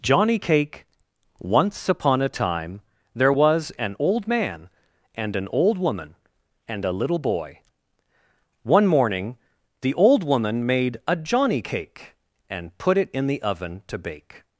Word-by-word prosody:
Johnny 220 +2 +3
Cake 150 -5 0 0.5
Once 165 - +1
upon 140 -8 +2
a 135 - +1
time 85 0 -4 0.3
there 130 +3 +4
was 155 +3 +3
an 100 0 -6
old 200 +8 0
man, 140 - -2 0.5
and 110 -2 -5
an 95 0 -3
old 200 -1 +2
woman, 80 - -3 0.5
and 105 -3 -6
a 90 - 0
little 170 - -1
boy. - - -4 1.0
One 195 - +5
morning 120 - +1 0.4
the 130 +1 -1
old 220 +6 +6
woman 120 -6 0
made 125 -2 0
a 175 - +3
Johnny 180 - +1
cake, - - -9 0.4
and 90 -2 -9
put 185 - +2
it 195 - +1
in 135 +1 -1
the 140 +1 -2
oven 95 -1 -5
to - - -6
bake. 75 -1 -12
135 Hz, 150 wpm, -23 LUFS, -, 1.0 s, old